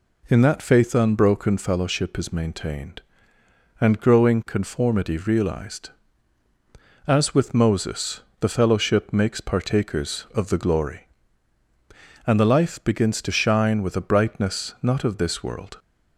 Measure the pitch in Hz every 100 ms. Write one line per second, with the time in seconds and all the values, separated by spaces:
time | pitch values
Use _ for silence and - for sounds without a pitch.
0 | _ _ - 120 131 - - 123 120 123
1 | 110 107 101 101 110 98 - 90 90 -
2 | 90 - 85 85 80 - 82 71 69 -
3 | _ _ _ _ _ _ _ _ 113 107
4 | 127 117 120 113 - 104 95 - 123 107
5 | 90 80 98 113 95 - 53 - - _
6 | _ _ _ _ _ _ _ _ _ _
7 | - 143 143 151 - 117 117 98 - -
8 | - - _ _ 110 - 117 107 - 107
9 | - 104 107 - - 95 - 107 101 76
10 | 71 - - - 90 87 90 80 73 -
11 | _ _ _ _ _ _ _ _ _ -
12 | - _ - 107 107 139 170 - - 107
13 | 110 107 - - - 110 110 107 92 92
14 | - 101 113 - 98 - - - 120 135
15 | 123 92 85 - 69 58 - - _ _
16 | _